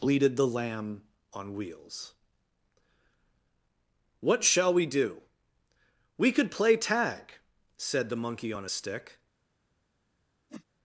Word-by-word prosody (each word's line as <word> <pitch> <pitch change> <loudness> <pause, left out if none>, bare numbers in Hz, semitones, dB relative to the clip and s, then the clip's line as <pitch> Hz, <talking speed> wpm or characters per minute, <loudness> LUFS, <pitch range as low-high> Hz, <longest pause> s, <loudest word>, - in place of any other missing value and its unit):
bleated 140 0 +3
the 135 +1 +3
Lamb 110 -4 -6 0.3
on 100 0 -12
Wheels. 100 -4 -11 2.0
"What - - +1
shall 180 0 +6
we 175 -1 +3
do?" 140 -2 -2 1.0
"We 245 +5 +4
could 285 +4 +1
play 225 +2 +4
tag!" 225 +1 -1 0.4
said - - -2
the 120 - -5
Monkey 115 -1 -6
on 100 -2 -8
a 95 - -10
Stick. - - -7
125 Hz, 105 wpm, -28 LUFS, 110-180 Hz, 2.0 s, shall